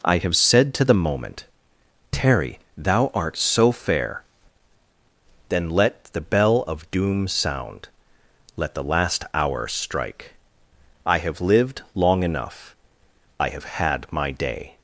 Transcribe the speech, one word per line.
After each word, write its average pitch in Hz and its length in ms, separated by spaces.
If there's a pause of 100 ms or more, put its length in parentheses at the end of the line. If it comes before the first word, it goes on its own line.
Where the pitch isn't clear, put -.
I 90 140
have 87 180
said 135 400
to 135 100
the 127 100
moment,' 69 500 (640)
Tarry, 95 500 (140)
thou 95 380
art 82 240
so - 340
fair!' 69 520 (1300)
Then 87 200
let 101 440
the 82 80
bell 107 460
of 80 220
doom 98 380
sound. 64 600 (720)
Let 80 200
the 71 80
last 82 500
hour 67 340
strike. - 680 (680)
I 87 120
have 82 240
lived 117 400 (140)
long 92 280
enough. 76 500 (680)
I 67 80
have - 160
had 73 440
my 71 220
day. 65 520